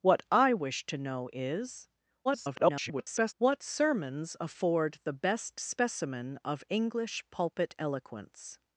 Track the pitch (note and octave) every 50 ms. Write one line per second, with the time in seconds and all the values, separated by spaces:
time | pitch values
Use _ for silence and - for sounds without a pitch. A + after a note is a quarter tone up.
0 | - F#3 F3+ - - _ - A3+ C4 C4+ B3 F#3+ D3 C3+ B2+ - - - D#3 C#3
1 | C#3 C3+ C3 B2+ B2 B2 - B2+ B2+ C3 D3+ F#3+ B3 B3 - - - _ _ _
2 | _ _ _ _ _ C4 C#4+ - - C#3+ B2+ - C3+ C#3 C#3+ C#3 - - D#3 C3
3 | - - - - A3+ G#3+ - _ A#3 C4 C#4+ _ - - - - D4 D#4 C#4+ G#3
4 | D3+ C3 C3 D3 D#3+ D#3+ - - E3 D#3 - - F#3+ F3 E3+ E3 D#3 D#3 - -
5 | _ D#3 C#3+ C3+ - F3+ G#3+ A3+ - - _ - - - - - A#3+ A#3+ - -
6 | E3 C#3 C3 B2 B2 C3 C#3 - _ C3+ D3 C#3+ - _ F#3 A3 A3+ A3+ A#3 A#3
7 | A3+ A3 - - - _ - - F3 E3 _ - F3 - - - D#3 D3+ C#3 C3
8 | _ - A#2+ G#2+ F#2 - _ - - - - _ _ _ _